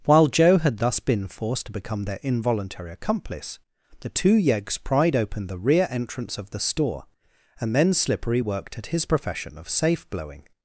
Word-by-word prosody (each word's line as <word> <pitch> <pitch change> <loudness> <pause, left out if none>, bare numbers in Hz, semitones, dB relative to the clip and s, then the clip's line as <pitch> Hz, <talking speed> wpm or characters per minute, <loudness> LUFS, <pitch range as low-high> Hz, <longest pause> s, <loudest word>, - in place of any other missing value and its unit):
While 155 +1 +8
Joe 165 +6 +6
had 150 - +1
thus 115 +1 +1
been 105 -7 -1
forced 115 +7 -5
to 110 - -13
become 105 0 -6
their 100 -1 -6
involuntary 110 -9 -2
accomplice, 215 - -5 0.4
the - - -8
two 195 +3 +4
yeggs 130 - +2
pried 145 +3 +2
open 105 -4 -2
the 95 -1 -8
rear 150 - +3
entrance 120 -1 -5
of 100 -1 -11
the - - -7
store, - - -1 0.6
and 115 +1 -2
then 165 +6 +5
Slippery 120 -8 +1
worked 105 -4 -4
at 110 - -9
his 170 0 -1
profession 155 - -3
of 80 +2 -13
safe 160 0 +1
blowing. 75 -2 -9
120 Hz, 180 wpm, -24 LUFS, 100-155 Hz, 0.6 s, While